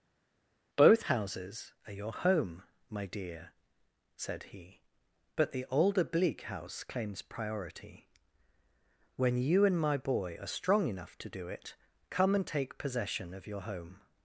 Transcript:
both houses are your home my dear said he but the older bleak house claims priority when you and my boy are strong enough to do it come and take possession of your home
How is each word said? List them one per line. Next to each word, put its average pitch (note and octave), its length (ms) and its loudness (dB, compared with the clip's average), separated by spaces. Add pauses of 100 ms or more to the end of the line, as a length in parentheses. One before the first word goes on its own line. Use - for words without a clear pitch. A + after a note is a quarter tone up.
(760)
both F#3 260 10
houses G2+ 720 -2 (120)
are G#2 60 -10
your G2+ 200 -6
home G#2+ 500 0 (260)
my G#2 160 -4
dear F2 480 -8 (640)
said - 380 -10
he F2+ 260 -18 (560)
but D#3 160 2
the B2+ 140 -4
older F3+ 360 4
bleak E3 400 0
house F2+ 400 -8
claims G#2 380 -6
priority G2+ 880 -8 (1080)
when B2+ 200 2
you D#3+ 300 4
and F3+ 120 4
my D3+ 200 2
boy G2+ 400 0
are G2 100 -6
strong G3 400 2
enough F#2 300 -6
to - 100 -10
do F2+ 200 -6
it - 280 -10 (320)
come F#3+ 260 2
and G3 140 2
take C#3 320 -4
possession A2 540 -4
of F#2+ 160 -10
your G2+ 140 -6
home F2+ 380 -6 (240)